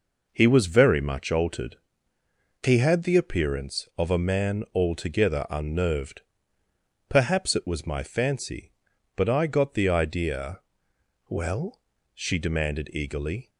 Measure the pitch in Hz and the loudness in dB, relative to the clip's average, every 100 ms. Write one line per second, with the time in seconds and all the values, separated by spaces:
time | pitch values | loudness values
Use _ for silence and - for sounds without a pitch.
0 | _ _ _ - 117 135 90 90 135 76 | _ _ _ 4 6 6 6 4 6 4
1 | 71 67 - 82 85 - 60 - _ _ | 0 -6 -2 0 0 -4 -10 -12 _ _
2 | _ _ _ _ _ _ - 120 139 175 | _ _ _ _ _ _ 2 4 4 2
3 | - 180 - 92 73 69 67 - - - | 2 2 2 -2 0 -2 -6 -10 -10 -6
4 | 85 87 90 95 101 101 110 95 87 80 | 0 0 0 0 -2 -4 -4 0 0 0
5 | 87 78 104 73 - 76 76 80 87 76 | -4 2 2 0 -4 -4 -2 -2 0 -2
6 | 65 - _ _ _ _ _ _ _ _ | -6 -16 _ _ _ _ _ _ _ _
7 | _ 143 120 190 - - - 82 78 71 | _ 0 2 -2 0 -4 -2 -6 -4 -6
8 | 69 - 131 135 - - - _ _ _ | -4 -2 -2 -4 -8 -12 -14 _ _ _
9 | _ - 95 135 160 143 139 - 95 87 | _ -2 0 0 0 0 0 2 2 2
10 | 80 87 82 67 67 90 _ _ _ _ | 0 -2 -2 -4 -8 -12 _ _ _ _
11 | _ _ _ 95 87 98 190 _ _ _ | _ _ _ -6 -4 -4 -6 _ _ _
12 | _ - - 90 82 80 76 76 73 78 | _ -12 -4 -2 -2 -2 -2 -4 -6 -6
13 | 71 73 73 101 - | -4 -4 -6 -6 -10